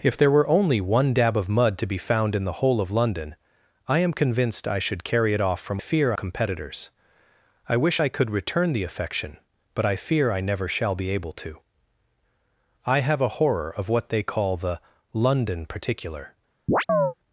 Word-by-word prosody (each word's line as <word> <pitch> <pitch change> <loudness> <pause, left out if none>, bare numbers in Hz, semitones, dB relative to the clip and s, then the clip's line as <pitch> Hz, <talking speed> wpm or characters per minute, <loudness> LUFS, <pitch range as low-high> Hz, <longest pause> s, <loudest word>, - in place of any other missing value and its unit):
If - - +2
there 145 -1 +6
were 150 0 +6
only 155 - +4
one 120 +8 +3
dab 115 -3 +3
of 100 -2 -1
mud 110 -2 +3
to - - -1
be 95 -1 -4
found 110 +1 0
in 100 - -1
the 90 -3 -5
whole 130 -5 +3
of 95 -1 -4
London, 100 -9 -1 0.5
I 160 - +3
am 175 -1 +2
convinced 125 -6 0
I 100 - -1
should 95 -2 -2
carry 115 -2 +2
it 105 - 0
off 95 -2 0
from 100 -1 -5
fear 140 +2 +1
competitors. 95 -1 -4 0.8
I 115 - +2
wish 165 +6 +3
I 150 - +3
could 130 -2 -1
return 165 - 0
the 110 -7 -1
affection, 90 - -5 0.4
but 110 - -1
I 100 -2 +2
fear 145 - +1
I 95 - -2
never 95 -1 -2
shall 100 0 0
be 95 0 -4
able 90 -5 -4
to. 80 -1 -10 1.3
I 130 +3 +4
have 145 +2 +1
a 130 0 -1
horror 155 - +1
of 100 0 -5
what 115 0 0
they 110 -2 +1
call 100 -2 -1
the 90 -1 -4 0.3
"London 110 - 0
particular." - - -7
110 Hz, 185 wpm, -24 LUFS, 95-130 Hz, 1.3 s, there